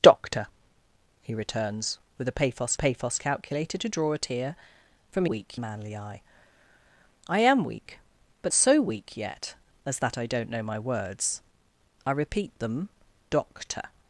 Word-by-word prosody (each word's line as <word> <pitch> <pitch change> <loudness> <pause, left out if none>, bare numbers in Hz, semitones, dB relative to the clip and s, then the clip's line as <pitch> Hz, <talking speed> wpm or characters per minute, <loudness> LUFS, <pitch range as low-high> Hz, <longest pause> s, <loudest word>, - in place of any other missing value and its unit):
Doctor,' - - +9 0.7
he 115 - -7
returns, 110 0 -2 0.2
with 130 - -5
a - - +2
pathos 125 -4 +1
pathos 125 -3 +1
calculated 145 +5 -2
to 230 - -1
draw 160 -8 +1
a 150 - -1
tear 130 +5 -3 0.5
from 190 -2 +1
weak 110 - -3
a - - -11
manly 105 -2 -7
eye,' 105 -1 -11 1.1
I 195 +5 +3
am 255 +3 +8
weak, - - -10 0.4
but - - -1
so 285 +3 +9
weak 110 - -5
yet - - -6 0.3
as 135 -1 -2
that 125 -1 0
I 120 - -2
don't 120 -2 -2
know 115 -1 -3
my 110 0 -4
words. 105 -5 -1 0.6
I 135 - 0
repeat 150 +8 -1
them. 120 - -3 0.4
Doctor. - - -2
125 Hz, 150 wpm, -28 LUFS, 110-150 Hz, 1.1 s, Doctor